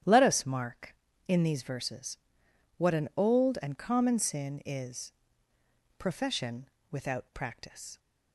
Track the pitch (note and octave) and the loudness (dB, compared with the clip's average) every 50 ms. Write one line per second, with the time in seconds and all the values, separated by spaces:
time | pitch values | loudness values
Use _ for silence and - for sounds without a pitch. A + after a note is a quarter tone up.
0 | _ F3+ G#3 B3+ C4+ A#3 - - - C3 C3 B2+ B2 A#2+ - _ - - - _ | _ 8 8 8 8 6 4 2 -2 -2 -4 -4 -6 -8 -10 _ -20 -20 -20 _
1 | _ _ _ _ _ - F#3 F3 E3 D#3+ D3+ C3+ - - B2+ B2 - - A2+ G#2 | _ _ _ _ _ 0 2 4 4 2 0 -2 -4 -8 -8 -6 -6 -8 -10 -10
2 | - - - _ _ _ _ _ _ _ _ _ _ _ _ _ E3 F3+ E3+ D#3 | -12 -12 -14 _ _ _ _ _ _ _ _ _ _ _ _ _ 0 2 2 2
3 | D3+ - _ - G3 A3 A#3+ B3 C4 C4 B3 - - C#3+ C#3 - - - A#3+ B3 | -2 -2 _ 2 2 4 4 4 4 2 0 -2 -6 -6 -8 -8 -4 -2 0 2
4 | B3 B3 A#3+ G#3+ - - - D3 C#3 C#3 C#3+ C#3+ - - C#3 C3+ B2+ B2 B2 - | 4 2 2 2 0 -2 -2 -4 -6 -6 -8 -8 -6 -6 -6 -6 -6 -8 -10 -12
5 | - - _ _ _ _ _ _ _ _ _ _ _ _ _ _ _ _ _ _ | -12 -14 _ _ _ _ _ _ _ _ _ _ _ _ _ _ _ _ _ _
6 | - F#3+ - - C4+ C4+ A#3+ - C3+ A#2+ A#2 A#2+ C#3 _ _ _ _ _ - C#3 | -4 -4 -2 -2 -4 -2 -2 -4 -4 -6 -8 -10 -12 _ _ _ _ _ -10 -6
7 | - C#3+ C3 B2 - _ _ - C#3+ A#2+ - _ - - - - - - - _ | -4 -4 -4 -4 -6 _ _ -8 -8 -8 -8 _ -18 -18 -16 -16 -16 -16 -16 _
8 | _ _ _ _ _ _ | _ _ _ _ _ _